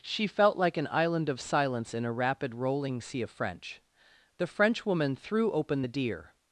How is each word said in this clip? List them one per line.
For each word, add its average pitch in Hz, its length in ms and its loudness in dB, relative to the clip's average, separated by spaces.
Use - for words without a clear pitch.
She - 220 -2
felt 208 320 4
like 180 200 2
an 147 120 0
island 165 400 2
of 131 100 -2
silence 131 540 0
in 117 120 -2
a 120 60 -2
rapid 123 440 -2
rolling 131 460 -2
sea 123 200 -6
of 104 80 -4
French. - 540 -8
The 175 100 -2
Frenchwoman 185 680 0
threw 220 380 0
open 147 300 0
the 127 80 -2
deer. 117 480 -4